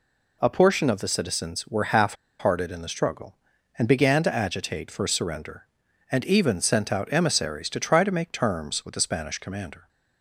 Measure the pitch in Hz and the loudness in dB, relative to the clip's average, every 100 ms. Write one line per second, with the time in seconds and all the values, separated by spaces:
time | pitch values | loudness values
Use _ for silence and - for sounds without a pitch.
0 | _ _ _ _ - - 190 - 143 101 | _ _ _ _ 0 6 4 6 0 0
1 | 98 - 90 - 82 87 - 107 104 113 | -2 -4 -4 -6 -6 -8 -6 -4 4 4
2 | 104 - _ _ 104 87 87 87 82 - | 4 0 _ _ 0 2 -2 -6 -8 -2
3 | 151 78 - _ _ _ _ - 113 131 | -2 -2 -16 _ _ _ _ -4 2 4
4 | 135 143 165 120 98 95 - 80 82 - | 4 4 2 0 -2 -4 -6 -8 -8 -4
5 | 98 - 92 76 78 - _ _ _ _ | -2 -2 -4 -6 -10 -16 _ _ _ _
6 | _ 131 143 202 160 90 - 113 101 98 | _ -4 2 4 4 0 0 0 0 -4
7 | - 156 170 - 78 76 85 - - 160 | 0 0 2 0 -2 -6 -8 -8 2 4
8 | 196 180 165 - 117 85 73 - - - | 4 -2 -4 0 0 0 -4 -8 -8 -4
9 | - 85 76 - - 98 87 - _ _ | -2 -2 -4 -8 -8 -8 -10 -14 _ _
10 | _ _ | _ _